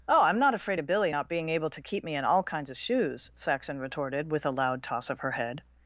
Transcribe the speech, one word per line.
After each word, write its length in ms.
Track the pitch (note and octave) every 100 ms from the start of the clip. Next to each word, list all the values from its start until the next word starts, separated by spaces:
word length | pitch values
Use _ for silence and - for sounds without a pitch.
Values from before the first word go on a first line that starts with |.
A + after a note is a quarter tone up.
| -
"Oh, 160 | D4+
I'm 160 | E3 G#3
not 160 | C#4
afraid 240 | A#3 - F#3
of 80 | D3
Billy 260 | G3+ F#3
not 200 | D3 C#3
being 200 | E3+ D#3+
able 220 | D#3+ D#3
to 100 | -
keep 240 | - G3+
me 120 | E3 D3
in 80 |
all 180 | B2 F3+
kinds 260 | F#3 E3+ C#3
of 60 | B2+
shoes," 540 | - B3+ E3 B2 -
Saxon 440 | - - C#3 - C#3
retorted 520 | C3 - C#3 C#3 D#3+
with 140 | D3+
a 60 | D3
loud 320 | C3 C3 B2+
toss 260 | - A#2+ -
of 120 | C3
her 100 | C3+
head. 320 | C#3 A#2 C#3 - _